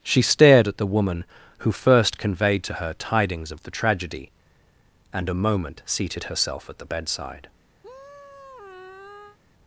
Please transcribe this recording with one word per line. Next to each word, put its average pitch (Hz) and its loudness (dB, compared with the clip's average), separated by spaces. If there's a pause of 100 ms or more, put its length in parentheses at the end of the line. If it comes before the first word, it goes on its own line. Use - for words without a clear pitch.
She - 2
stared 135 8
at 101 -6
the 101 -2
woman 95 0 (340)
who 110 -2
first - 4
conveyed 101 0
to 92 -10
her 82 -8
tidings 90 -2
of 76 -14
the - -16
tragedy, 85 -4 (840)
and 92 -4
a 90 -4
moment 98 -2
seated - -6
herself - -6
at 69 -16
the - -16
bedside. 73 -8 (2250)